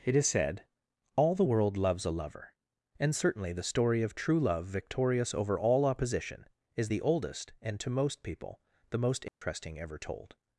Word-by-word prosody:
It 125 - +2
is 145 0 +6
said, - - +2 0.5
"All 165 +4 +6
the 195 - +4
world 110 - +4
loves 95 -2 +1
a - - 0
lover," 80 -2 -8 0.5
and 145 +1 +2
certainly 110 - 0
the 90 0 -6
story 115 +1 +2
of 110 - -2
true 160 +1 +2
love 85 - +1
victorious 120 +6 0
over 100 -1 0
all 125 +6 +5
opposition 130 -3 -1 0.3
is 115 -1 -2
the 105 - 0
oldest 160 +3 -1
and 110 -2 -5
to 130 - -5
most 135 +3 0
people - - -10 0.3
the 115 - -1
most 125 +1 0
interesting 80 -2 -8
ever 80 -2 -9
told. - - -10
115 Hz, 180 wpm, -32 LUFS, 95-135 Hz, 0.5 s, is